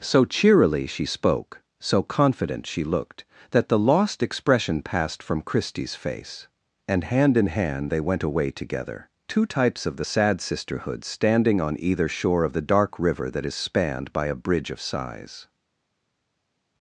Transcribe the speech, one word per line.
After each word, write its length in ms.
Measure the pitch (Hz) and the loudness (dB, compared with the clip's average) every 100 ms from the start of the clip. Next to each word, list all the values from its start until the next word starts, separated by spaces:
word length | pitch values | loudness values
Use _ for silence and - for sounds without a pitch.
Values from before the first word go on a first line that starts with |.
So 220 | - 147 | 4 4
cheerily 600 | - - 208 196 92 73 67 | 4 4 6 8 6 2 -4
she 180 | - | -4
spoke, 560 | 73 - 98 65 - - _ _ | -6 0 2 0 -4 -20 _ _
so 220 | - 104 | 0 0
confident 640 | - - 143 - 78 62 | 0 2 2 2 -4 -4
she 180 | - - | -6 -6
looked, 400 | 76 85 - - - _ - | -2 -2 -4 -16 -20 _ 0
that 180 | 123 - | 0 4
the 80 | 110 | 2
lost 460 | 110 160 208 - | 4 4 2 -2
expression 580 | 117 - - 123 - 78 | -4 -2 2 2 2 -4
passed 400 | - 92 80 - | -2 -2 -2 -6
from 220 | - 80 | -4 -4
Christie's 500 | - 120 - - 65 | 0 -2 -2 -8 -8
face, 540 | - - 55 - - - _ _ _ - | -8 -8 -8 -12 -18 -20 _ _ _ -2
and 160 | 95 | -2
hand 340 | 85 127 143 120 | 0 2 4 4
in 80 | |
hand 460 | 98 80 82 69 71 | 2 0 -2 -2 -2
they 100 | 80 | -2
went 220 | 78 92 | 0 -2
away 260 | 78 76 71 | 0 0 -2
together, 600 | - 69 65 62 53 - _ - | -4 -8 -6 -8 -12 -16 _ -4
two 180 | 214 | -2
types 400 | 220 139 123 - | 0 2 0 0
of 120 | 85 69 | -6 -6
the 80 | |
sad 380 | 76 110 104 95 | -2 2 2 0
sisterhood 640 | - 78 - 67 - 60 | -4 -8 -6 -8 -6 -8
standing 580 | - - 107 113 113 101 | -10 -2 2 4 4 2
on 160 | 78 76 | 0 -2
either 260 | 87 87 80 | 0 0 0
shore 380 | - 98 87 | 0 0 2
of 80 | 80 | 2
the 80 | 76 | -2
dark 360 | 76 101 101 - | 2 2 2 0
river 320 | 85 69 65 | 0 0 -4
that 140 | 71 | -4
is 100 | 69 | -6
spanned 580 | - - - 82 65 67 | -6 -4 -2 0 -4 -6
by 140 | 78 76 | -4 -4
a 120 | 65 | -4
Bridge 320 | 92 85 67 | 0 0 -2
of 100 | 65 | -10
Sighs. 680 | - - 64 55 - - - _ _ _ _ _ _ _ _ _ _ _ _ _ | -8 -8 -8 -12 -16 -20 -20 _ _ _ _ _ _ _ _ _ _ _ _ _